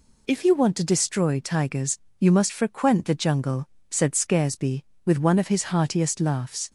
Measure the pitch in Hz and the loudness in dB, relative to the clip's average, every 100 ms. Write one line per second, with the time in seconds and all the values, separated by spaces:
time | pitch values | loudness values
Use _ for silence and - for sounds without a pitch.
0 | _ _ - 262 359 320 240 185 170 185 | _ _ -4 0 2 4 2 0 0 0
1 | - 202 170 139 - 165 143 139 135 - | 0 0 0 -2 -2 -2 -2 -4 -6 -8
2 | - _ 185 185 202 - 220 - 269 202 | -12 _ 4 4 2 -2 -6 0 2 2
3 | - 151 165 143 135 131 143 - _ - | 0 -2 0 0 -2 -6 -8 -18 _ -2
4 | 151 - - 175 143 - 135 131 _ - | 0 0 0 0 0 -2 -4 -4 _ -6
5 | - 151 160 185 190 202 - 175 156 170 | -2 2 2 2 0 -4 0 -2 0 0
6 | 160 - 160 135 127 - - | -2 -2 -2 -2 -6 -10 -12